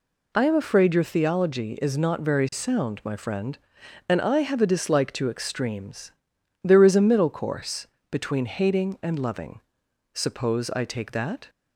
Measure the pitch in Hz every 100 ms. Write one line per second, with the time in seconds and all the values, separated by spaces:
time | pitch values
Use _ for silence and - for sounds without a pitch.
0 | _ _ _ 214 285 320 - 202 185 170
1 | 160 170 156 180 175 127 110 - 147 135
2 | 165 170 151 143 135 - - 247 123 101
3 | 107 107 - 101 110 143 _ _ - -
4 | - 180 208 294 277 269 202 185 - 147
5 | 135 - 131 - - - 123 104 101 -
6 | - _ _ _ _ _ 175 190 196 190
7 | 208 226 160 - 110 - - - - _
8 | _ 147 - 139 120 - 190 190 190 190
9 | 170 160 127 101 78 - _ _ _ _
10 | _ - 135 - 120 117 120 123 120 123
11 | 110 113 131 254 - _ _